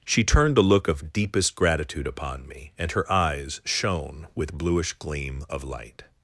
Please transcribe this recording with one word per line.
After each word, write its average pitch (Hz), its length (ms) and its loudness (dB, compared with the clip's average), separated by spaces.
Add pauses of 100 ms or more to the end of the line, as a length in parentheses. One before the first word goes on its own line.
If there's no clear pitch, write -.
She - 180 2
turned 151 340 6
a 110 40 8
look 98 260 6
of 78 260 -4
deepest 101 420 0
gratitude 78 520 0
upon 65 400 -8
me, - 300 -18
and 85 140 -4
her - 200 -2
eyes 73 520 0
shone 78 720 -4
with 80 180 -4
bluish 85 400 0
gleam 71 540 -6
of 67 160 -8
light. 62 400 -12 (200)